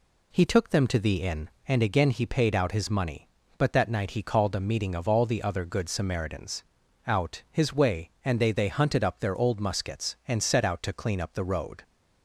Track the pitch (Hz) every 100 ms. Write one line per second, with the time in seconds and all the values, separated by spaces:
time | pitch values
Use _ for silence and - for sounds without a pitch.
0 | _ _ _ - 175 233 - 160 131 117
1 | 104 92 92 78 78 _ - 131 110 143
2 | 143 120 117 - 113 95 90 107 92 104
3 | 85 73 _ _ _ _ 135 135 107 113
4 | 98 110 - 113 104 98 98 113 98 85
5 | 87 110 117 110 104 95 87 104 85 -
6 | 98 87 78 76 - - _ _ _ _
7 | - 101 85 - _ - 151 135 135 82
8 | 82 _ 135 117 113 107 101 - 147 135
9 | 101 - 104 92 123 104 98 - - 71
10 | - - - 117 - 131 104 85 - -
11 | 117 98 82 - 92 90 71 - - _
12 | _ _